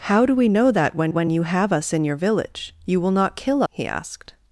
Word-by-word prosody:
"How 210 +4 +4
do 270 - +2
we 250 -3 +3
know 225 +6 +4
that 165 - 0
when 160 0 -1
when 170 0 0
you 165 +1 0
have 185 +4 0
us 155 0 -1
in 160 -1 0
your 145 -1 -2
village 145 - -3
you 185 - 0
will 185 +2 -1
not 195 0 +1
kill?" 270 0 -1
he - - -7
asked. - - -9
185 Hz, 255 wpm, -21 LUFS, 160-215 Hz, -, How